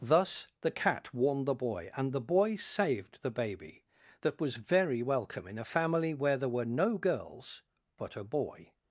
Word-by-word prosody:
Thus 160 +9 +3
the - - +1
cat - - 0
warned 135 +2 +2
the 140 - +3
boy, 120 -4 -4
and 135 -1 -1
the 135 -1 -4
boy 205 +4 +5
saved 185 - -1
the 135 - -1
baby, 105 -10 -5 0.4
that 155 0 -1
was 140 -6 0
very 130 - +3
welcome 125 -8 -2
in 105 +4 -9
a 115 - -6
family 165 +2 +1
where 140 -1 +3
there 135 0 -1
were 120 0 -1
no 190 - +2
girls, 190 -2 -3 0.4
but - - -8
a - - -7
boy. - - -4
135 Hz, 180 wpm, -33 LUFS, 120-165 Hz, 0.4 s, boy